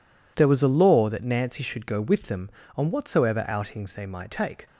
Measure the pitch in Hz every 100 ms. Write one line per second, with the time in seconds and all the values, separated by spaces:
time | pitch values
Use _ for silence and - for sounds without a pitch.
0 | _ _ _ - 147 139 135 139 190 143
1 | 107 107 123 120 123 - 127 120 - 107
2 | 107 202 - 95 95 - - - 151 269
3 | - 175 117 110 107 104 101 110 98 -
4 | 98 92 92 - 185 104 -